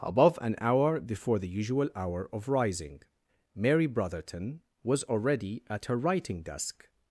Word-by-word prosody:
Above 170 Hz, 0 st, +6 dB
an 115 Hz, -2 st, -1 dB
hour 135 Hz, +7 st, +4 dB
before 115 Hz, -1 st, -1 dB
the 95 Hz, -2 st, -5 dB
usual 115 Hz, +10 st, 0 dB
hour 95 Hz, -1 st, -4 dB
of 110 Hz, +2 st, -7 dB
rising, 90 Hz, -, 0 dB, 0.5 s
Mary 145 Hz, +11 st, +4 dB
Brotherton 110 Hz, -, -5 dB, 0.2 s
was 135 Hz, +4 st, +2 dB
already 115 Hz, -2 st, -1 dB
at 105 Hz, -1 st, -5 dB
her 125 Hz, -2 st, 0 dB
writing 165 Hz, -, 0 dB
desk. -, -, -7 dB
115 Hz, 145 wpm, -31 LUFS, 95-135 Hz, 0.5 s, Above